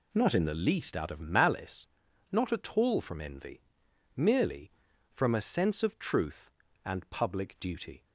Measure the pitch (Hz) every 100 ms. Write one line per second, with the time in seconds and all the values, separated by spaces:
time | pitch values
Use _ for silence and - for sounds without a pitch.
0 | _ 202 247 113 78 78 101 185 - -
1 | 78 76 78 98 160 107 - - - _
2 | _ _ _ 202 254 233 - - 247 202
3 | - 78 76 69 69 - _ _ _ _
4 | _ - 175 262 104 73 80 _ _ _
5 | _ - 127 113 - - 190 196 214 -
6 | - 117 78 - - _ _ _ 98 92
7 | - - 113 92 98 - 92 82 - 69
8 | _